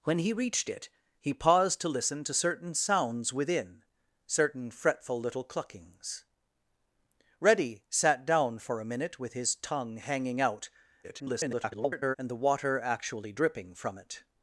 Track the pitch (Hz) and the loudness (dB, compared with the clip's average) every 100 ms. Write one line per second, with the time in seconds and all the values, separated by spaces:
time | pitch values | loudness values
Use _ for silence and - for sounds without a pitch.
0 | - 170 185 226 254 - - - - _ | 0 0 0 0 -2 -2 -4 -8 -12 _
1 | _ _ 143 131 160 180 185 - 170 135 | _ _ -6 4 6 8 6 2 0 0
2 | - 143 147 - 175 160 175 160 - 196 | 0 -4 -2 0 0 -2 -4 -2 2 2
3 | 123 120 117 127 143 170 92 87 _ _ | 2 -2 -2 0 2 0 -2 -14 _ _
4 | _ _ - - 147 131 120 - 165 139 | _ _ -4 2 2 0 -10 0 0 0
5 | - 120 117 131 123 170 - 98 85 87 | -4 -4 -2 -4 -6 -8 -8 -16 -18 -14
6 | - - _ _ _ _ _ _ _ _ | -12 -12 _ _ _ _ _ _ _ _
7 | _ _ _ _ 185 220 131 104 _ - | _ _ _ _ 6 6 2 -4 _ 2
8 | 160 131 135 160 131 113 - 117 110 120 | 4 2 4 4 4 0 -4 -4 -2 -2
9 | 170 - 123 123 123 - - 147 117 113 | -4 -4 -6 -2 -2 -2 -2 -4 -4 -8
10 | 143 135 127 123 131 104 - _ _ _ | -4 -2 -2 2 0 0 -12 _ _ _
11 | - - 135 120 147 120 110 101 131 135 | -16 -12 -4 -2 -2 -2 -4 -2 -2 0
12 | 135 131 127 120 139 139 139 135 123 113 | -2 -2 -6 0 2 2 0 -2 -2 -4
13 | - 113 104 104 156 - 92 90 117 98 | -4 -8 -10 -2 -2 -2 -14 -8 -8 -8
14 | 90 - _ _ | -14 -16 _ _